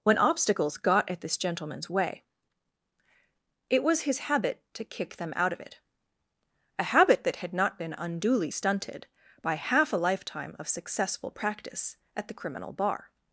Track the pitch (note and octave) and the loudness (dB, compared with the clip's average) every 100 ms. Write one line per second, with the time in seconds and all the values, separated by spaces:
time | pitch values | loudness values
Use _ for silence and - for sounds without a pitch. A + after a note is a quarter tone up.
0 | G#3+ G#3+ A#3 E4 - G3+ D3 - F#3+ F#3+ | 4 6 4 4 0 2 0 0 2 2
1 | - F3 E3+ - F3+ E3+ D3+ C#3 D#3 F#3 | 2 -6 -6 -2 -2 -4 -8 -8 -4 0
2 | F3 - _ _ _ _ _ _ _ _ | -2 -4 _ _ _ _ _ _ _ _
3 | _ _ _ _ _ _ _ C4 C#4 D#4 | _ _ _ _ _ _ _ 2 4 2
4 | C#4+ C4 - D4 F3 - _ - A3 - | 0 -2 0 0 0 -6 _ -12 -12 -8
5 | F3 - E3 - F3+ - - - _ _ | -8 -6 -8 -2 -2 -2 -12 -18 _ _
6 | _ _ _ _ _ _ _ - F3 C4 | _ _ _ _ _ _ _ -6 4 6
7 | F#4 G3+ F3 - F3 G#3 G3+ - E3 - | 8 6 4 -2 -6 0 0 0 -8 -6
8 | E3+ E3+ G#3+ B3+ E3 - G3 G3 - - | -6 0 2 2 0 -2 0 0 -4 -12
9 | - _ _ _ E3 D#3+ - C4 D#4 F#3 | -16 _ _ _ -4 -4 2 2 4 2
10 | F3 F#3+ - D#3 C#3+ - D#3 - - - | 2 0 -4 -10 -10 -10 -8 -8 -6 -4
11 | F#3+ - - - G#3 G#3 - - - - | -4 -4 -8 -4 -4 -4 -10 -10 -10 -14
12 | _ - - - E3 B2+ F2+ D3 G3+ - | _ -10 -8 -8 -8 -8 -10 -2 -2 -2
13 | - _ _ | -8 _ _